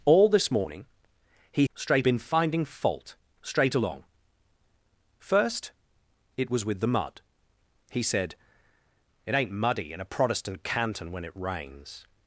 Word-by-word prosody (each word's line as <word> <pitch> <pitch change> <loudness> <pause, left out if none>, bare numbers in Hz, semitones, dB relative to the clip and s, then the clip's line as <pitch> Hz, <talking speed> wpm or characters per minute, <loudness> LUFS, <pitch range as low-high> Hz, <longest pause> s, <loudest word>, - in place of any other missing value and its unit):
All 180 +8 +9
this 210 -2 +5
morning 95 - -2 0.7
he 140 -1 +4
straight 135 -1 +2
been 125 -2 +4
finding 160 +6 +1
fault, - - -4 0.2
straight - - +2
along. - - -1 1.1
First - - +1 0.6
it 130 -1 -1
was 120 -4 0
with 105 -3 -3
the 110 - 0
mud. 120 -1 -1 0.7
He - - -2
said, - - 0 0.9
"It - - -2
ain't 130 -6 +2
muddy 105 -6 -1
in 95 - -10
a 95 - -10
Protestant 115 -7 -1
canton 110 -7 -2
when 90 -2 -8
it 85 - -10
rains." 75 -7 -8
115 Hz, 135 wpm, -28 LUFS, 95-135 Hz, 1.1 s, All